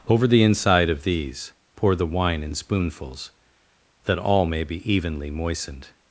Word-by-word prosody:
Over 115 +3 +5
the 120 -2 +6
inside 95 -5 +4
of 75 -4 -3
these 80 -9 -4 0.2
pour 95 -3 +2
the 90 0 -1
wine 85 -2 -1
in 75 -1 -8
spoonfuls, 85 -7 -5 0.7
that - - +1
all 100 -2 +2
may 80 -1 -3
be 85 +7 -6
evenly 80 -7 -2
moistened. 80 -3 -6
85 Hz, 155 wpm, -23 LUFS, 75-95 Hz, 0.7 s, the